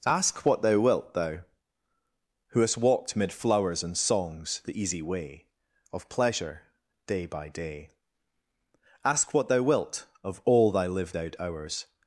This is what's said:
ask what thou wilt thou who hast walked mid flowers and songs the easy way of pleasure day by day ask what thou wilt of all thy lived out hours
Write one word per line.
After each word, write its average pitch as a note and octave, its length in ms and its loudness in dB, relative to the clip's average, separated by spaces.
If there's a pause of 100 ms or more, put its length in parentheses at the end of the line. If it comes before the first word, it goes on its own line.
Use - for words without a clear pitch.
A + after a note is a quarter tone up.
ask F3 400 2
what - 180 6
thou G#2+ 160 8
wilt A#2 360 4
thou E2 280 -2 (1080)
who A#2+ 100 2
hast A2+ 160 0
walked A#2+ 400 0
mid G2 160 -2
flowers G2+ 500 -2
and F2 140 -8
songs E2 640 -4
the - 160 -10
easy F2+ 220 -6
way D#2+ 460 -10 (440)
of - 160 -12
pleasure F#2+ 540 -4 (440)
day F#2 200 -6
by D2+ 240 -12
day D2+ 400 -12 (1120)
ask C#3+ 300 -2
what C#3 160 2
thou B2+ 120 4
wilt B2+ 440 0 (180)
of F#2+ 220 -8
all A#2 260 6
thy F#2 160 0
lived F2+ 300 -6
out E2 240 -8
hours D#2+ 480 -10 (180)